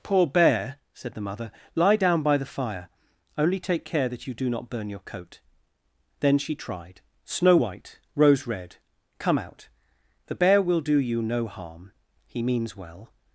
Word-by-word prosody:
'Poor 190 -3 +3
bear,' 135 - +3 0.2
said 125 -3 -10
the 110 - -9
mother, 105 +2 -7 0.2
'lie 190 +6 +5
down 180 -6 +2
by 145 -1 +4
the 135 - -5
fire, 105 -10 -6 0.5
only 170 +6 +1
take 180 -3 -2
care 140 -6 -1
that 125 +1 -10
you 130 - -5
do 125 +2 -3
not 120 0 -5
burn 110 -4 -6
your 100 -1 -9
coat.' 90 -2 -13 0.8
Then 140 -1 +4
she 145 +2 -4
tried: 90 -7 -11 0.2
'Snow 180 0 +4
white, 105 - -1 0.2
Rose 145 -3 +5
red, 95 -7 -7 0.4
come - - +2
out, - - -14 0.6
the - - -6
bear 195 +3 +5
will 175 -3 +1
do 150 -1 +1
you 120 -3 -1
no 115 +1 -2
harm, 90 -1 -14 0.3
he 120 - -6
means 115 -3 -2
well. 95 +2 -15
125 Hz, 175 wpm, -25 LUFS, 105-155 Hz, 0.8 s, lie